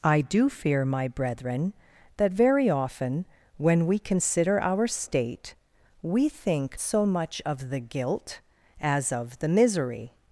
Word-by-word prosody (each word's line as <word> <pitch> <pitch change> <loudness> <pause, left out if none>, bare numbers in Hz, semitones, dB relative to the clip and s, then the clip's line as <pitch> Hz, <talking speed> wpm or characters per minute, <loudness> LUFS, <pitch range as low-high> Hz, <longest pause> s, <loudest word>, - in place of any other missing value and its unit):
I 150 -2 +5
do 210 - +3
fear, 145 - 0
my 130 -1 -1
brethren, 130 - -4 0.4
that 205 -2 +3
very 250 +5 +5
often 135 +3 -2 0.3
when 165 +3 +4
we 195 +5 +2
consider 190 -1 +2
our 195 +6 +1
state, 120 - -3 0.5
we 240 - +2
think 165 - -3
so 210 -2 +1
much 175 -5 -2
of 135 -3 -5
the 135 -1 -4
guilt 125 +2 -5 0.4
as 140 -3 0
of 120 +1 -6
the 155 - -2
misery. 155 - +2
155 Hz, 140 wpm, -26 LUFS, 130-200 Hz, 0.5 s, I